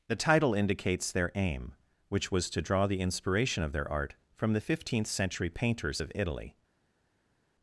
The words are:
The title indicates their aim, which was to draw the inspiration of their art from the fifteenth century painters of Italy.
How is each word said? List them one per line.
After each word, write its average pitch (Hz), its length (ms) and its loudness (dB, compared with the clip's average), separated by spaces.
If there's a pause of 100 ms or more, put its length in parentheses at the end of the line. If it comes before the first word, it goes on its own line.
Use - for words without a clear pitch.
The 117 80 2
title 156 380 4
indicates 98 600 2
their 87 240 2
aim, 76 380 -2 (340)
which - 240 -2
was 92 200 0
to 92 100 -2
draw 98 260 2
the 95 120 0
inspiration 92 640 0
of 73 80 -2
their 73 200 -4
art 71 240 -4 (180)
from 110 200 0
the 107 60 2
fifteenth 127 480 -2
century 90 420 -2
painters 110 520 -2
of 78 160 -4
Italy. 71 420 -4 (1080)